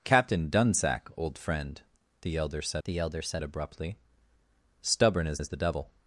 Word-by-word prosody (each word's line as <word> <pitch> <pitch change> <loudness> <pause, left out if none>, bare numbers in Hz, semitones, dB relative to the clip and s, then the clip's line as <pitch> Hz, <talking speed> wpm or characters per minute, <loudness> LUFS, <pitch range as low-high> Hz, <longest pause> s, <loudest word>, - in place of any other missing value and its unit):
"Captain 125 - +5
Dunsack... 105 - +3
old 80 -1 -5
friend," 75 -4 -4 0.4
the 80 -2 -3
elder 75 -1 -2
said - - -2
the 85 -2 -3
elder 80 -1 -3
said 80 - -3
abruptly. 75 +5 -7 0.8
"Stubborn 90 -8 +5
as 75 - -4
as - - -5
the - - -8
devil. - - -2
80 Hz, 160 wpm, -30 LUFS, 75-90 Hz, 0.8 s, Captain